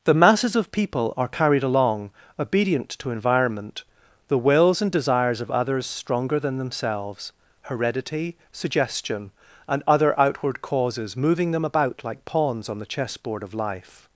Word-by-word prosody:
The 155 - +5
masses 215 +7 +7
of 225 -6 +1
people 145 - -1
are 125 -1 -1
carried 145 +1 +3
along, 125 -6 +1 0.3
obedient 195 -2 +1
to 130 - -6
environment; 115 -2 0 0.5
the 140 - +3
wills 155 - +5
and 205 - +1
desires 125 -8 +1
of 120 - -7
others 130 0 0
stronger 130 +3 -2
than 140 -3 -3
themselves; 110 -6 -5 0.3
heredity; 130 +7 -3 0.2
suggestion; 100 -1 -2 0.4
and 140 -1 -2
other 150 -1 +4
outward 140 -1 +2
causes 120 -6 -3
moving 170 +6 +1
them 160 -1 -1
about 145 -3 0
like 115 +3 -9
pawns 135 -9 -1
on 105 -2 -7
the 105 - -12
Chessboard 110 -4 -5
of 105 - -12
Life. 105 -5 -7
130 Hz, 150 wpm, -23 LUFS, 120-155 Hz, 0.5 s, masses